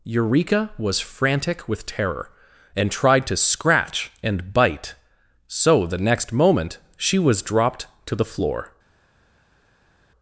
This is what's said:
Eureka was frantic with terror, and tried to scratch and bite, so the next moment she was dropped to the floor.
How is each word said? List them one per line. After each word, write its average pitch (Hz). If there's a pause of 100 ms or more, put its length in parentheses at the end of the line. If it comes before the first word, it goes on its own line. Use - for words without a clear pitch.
Eureka 131
was 101
frantic 139
with -
terror, 85 (440)
and 101
tried 135
to 92
scratch - (120)
and 98
bite, 107 (520)
so 143
the 85
next 113
moment 120 (180)
she -
was 131
dropped 113 (180)
to -
the 107
floor. 71 (1500)